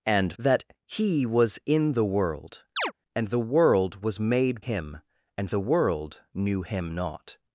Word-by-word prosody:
And 100 -5 +2
that 130 +2 +3 0.2
"he 180 - 0
was 115 -1 +3
in 155 0 +3
the 115 -5 +2
world, 95 -6 -3 0.5
and 115 -2 -2
the 120 0 -1
world 100 - +4
was 110 -1 -2
made 125 0 +1
him, 85 - -6 0.4
and 100 -1 -4
the 100 -2 -1
world 95 - 0
knew 100 0 -1
him 90 -4 -5
not." 90 +1 -7
110 Hz, 150 wpm, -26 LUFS, 95-125 Hz, 0.5 s, world